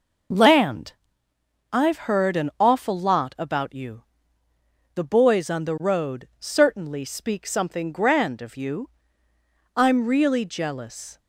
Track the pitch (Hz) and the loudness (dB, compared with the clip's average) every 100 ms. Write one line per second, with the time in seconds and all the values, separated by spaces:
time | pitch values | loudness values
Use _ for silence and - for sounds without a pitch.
0 | _ _ _ 190 233 311 175 104 - _ | _ _ _ 4 6 6 4 -4 -14 _
1 | _ _ _ _ _ _ _ 233 294 330 | _ _ _ _ _ _ _ 0 0 -2
2 | - 202 190 180 147 _ 220 254 - 180 | -2 0 2 0 -4 _ 2 2 -2 -2
3 | 190 180 127 - 156 143 139 131 127 110 | 2 0 0 -8 -4 -4 -4 -8 -12 -12
4 | _ _ _ _ _ _ _ _ _ - | _ _ _ _ _ _ _ _ _ -8
5 | 160 220 254 208 165 165 160 156 185 185 | 0 4 4 4 -2 -4 -4 -4 -2 -2
6 | 147 127 - _ - - 294 202 156 143 | -2 -8 -14 _ -6 4 4 2 -8 -8
7 | 135 - - 202 - 214 180 175 165 156 | -10 -10 -6 -8 -4 -4 -4 -4 -8 -2
8 | 226 302 185 117 120 - 135 156 269 _ | 0 2 0 -6 -12 -8 -8 -6 -10 _
9 | _ _ _ _ _ _ _ - 262 254 | _ _ _ _ _ _ _ 0 2 2
10 | 233 269 294 254 202 - 156 135 117 - | 2 2 2 0 -4 -4 -6 -6 -12 -14
11 | - - | -18 -20